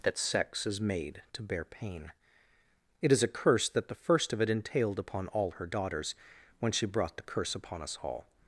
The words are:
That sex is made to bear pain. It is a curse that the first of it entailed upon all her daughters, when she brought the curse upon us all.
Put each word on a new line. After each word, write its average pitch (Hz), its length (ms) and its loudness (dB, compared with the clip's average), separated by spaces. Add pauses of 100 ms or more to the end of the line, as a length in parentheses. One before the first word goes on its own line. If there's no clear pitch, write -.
That 95 140 2
sex - 480 -2
is 104 160 -2
made 92 400 -2 (120)
to 113 100 -10
bear 98 200 -4
pain. 85 480 -10 (880)
It 143 100 6
is 123 120 8
a 117 40 4
curse - 420 4
that - 180 0
the - 80 -8
first - 380 2
of 107 80 0
it 110 80 4
entailed 110 500 0
upon 95 280 -4
all 98 240 0
her 85 180 -8
daughters, 87 480 -2 (440)
when 113 120 2
she - 140 0
brought 98 320 0
the - 60 -12
curse - 320 -4
upon 87 260 -8
us - 220 -8
all. 62 240 -6 (200)